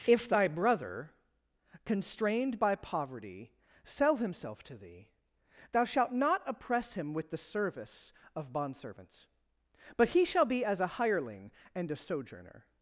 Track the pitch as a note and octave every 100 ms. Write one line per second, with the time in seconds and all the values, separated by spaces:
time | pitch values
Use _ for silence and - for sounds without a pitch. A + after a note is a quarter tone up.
0 | - A#3 A#3 A3 F#3+ D#3 G#3+ G#3 G2+ F#2+
1 | D#3 _ _ _ _ _ _ - - G3+
2 | F3+ - G#3+ A3+ C4 A3+ G#3 G3 - E3+
3 | C#3 B2+ G2+ F#2 A2+ _ _ - - -
4 | C#4+ C#4 A3 E3+ B2 G#2+ - A#2+ F#2+ F2
5 | - _ _ _ _ - - A#3 A#3+ C#4
6 | A#3+ B3 C#4+ F#4+ C4+ A#3+ - A#3+ A#3 F#3+
7 | D3 D#3 D#3 D#3+ - G#3+ G3 C#3 G#2 -
8 | - _ - - C#3 C#3+ C#3+ C3 A#2 G2
9 | F2+ - - _ _ _ _ _ - -
10 | A#3 F4 F4 F#4 C4 B3 G#3+ F#3+ F3+ -
11 | A#3 F#3+ B2 G2 G2+ - - F#3 E3+ D3
12 | - D#3+ B2+ F#2 F2 - _ _